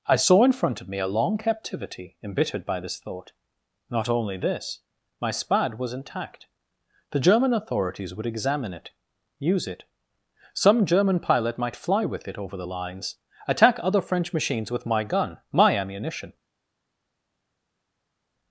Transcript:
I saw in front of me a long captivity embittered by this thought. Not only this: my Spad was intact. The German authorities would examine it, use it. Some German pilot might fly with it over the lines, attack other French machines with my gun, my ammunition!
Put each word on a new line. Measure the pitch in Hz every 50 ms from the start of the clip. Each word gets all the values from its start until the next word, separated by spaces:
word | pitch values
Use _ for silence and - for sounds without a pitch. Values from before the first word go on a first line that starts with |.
| _
I | - 135
saw | 123 - - 185 190 240
in | 262
front | 254 - - 143 117 -
of | 95 95
me | 98
a | 98 95
long | 95 101 110 123 165 220
captivity | 202 - 226 220 220 - - - 139 104 - - - 90 85 _ _ -
embittered | 101 98 107 104 - - 98 90
by | - 95 90
this | 87 90 - -
thought. | _ 107 92 92 - - _ _ _ _ _ _ _ _ _ _ _
Not | _ 120 117 107 117
only | 120 120 113 101 95
this: | 90 104 - 180 - - - - - _ _ _ _ _ _ _ _
my | - 113
Spad | - - - _ 185 220 185 127 113
was | 117 127 117 120
intact. | 131 135 - - 185 160 - - _ - _ _ _ _ _ _ _ _ _ _ _ _ _
The | - 139
German | 127 175 208 240 262 262 240
authorities | 208 - - 127 107 95 90 - - 98 85 90
would | 104 107
examine | 120 110 113 104 135 143 147 123 98 90
it, | 82 _ - _ _ _ _ _ _ _ _ _
use | _ 135 160 202 180 -
it. | 101 90 - - _ _ _ _ _ _ _ _ _ _ _ - - _
Some | - - 196 226 240 202
German | - 170 196 202 190 185 170
pilot | - - 147 123 113 117 117 -
might | 123 120 -
fly | - - - 190 214 -
with | 131 101 90 -
it | 98 95
over | - 101 92 -
the | 92 90
lines, | 90 90 90 90 90 92 95 95 - - _ _ _ _ - -
attack | - - - 220 247 220 -
other | - 196 190 196
French | 175 - 180 180 165 -
machines | - 156 - - 131 113 110 -
with | 120 120 -
my | 117 113 110 110
gun, | 107 - 196 165 92 82 - _ _
my | - 151 208 202 135
ammunition! | 101 98 95 98 98 110 156 - - - 90 - _ _ _ _ _ _ _ _ _ _ _ _ _ _ _ _ _ _ _ _ _ _ _ _ _ _ _ _ _ _ _ _ _ _ _ _ _ _ _ _ _ _ _